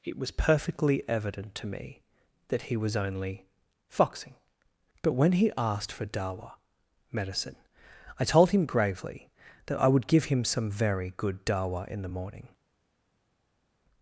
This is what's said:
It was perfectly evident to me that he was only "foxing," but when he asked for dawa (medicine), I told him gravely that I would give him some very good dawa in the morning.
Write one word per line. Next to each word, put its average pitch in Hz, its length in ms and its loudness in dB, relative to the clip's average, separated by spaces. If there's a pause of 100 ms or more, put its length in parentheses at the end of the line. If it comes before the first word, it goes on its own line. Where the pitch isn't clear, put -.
It - 140 -8
was 131 140 -6
perfectly - 760 2
evident 104 480 -4
to - 120 -8
me - 340 -10 (460)
that 123 160 -2
he 120 140 -4
was 107 180 -2
only 95 500 -4 (420)
"foxing," - 460 0 (720)
but 160 80 2
when 139 220 4
he 196 220 4
asked 104 360 -2
for - 160 -8
dawa 95 460 -6 (580)
(medicine), 98 460 -6 (600)
I 135 60 -2
told 175 280 6
him 196 120 4
gravely 104 640 -2 (380)
that - 120 -4
I 131 100 4
would 135 200 4
give 160 180 6
him 127 200 0
some 113 240 -2
very 101 480 0
good 95 260 -4
dawa 92 420 -2
in 101 160 -8
the 92 60 -6
morning. 92 420 -8 (1500)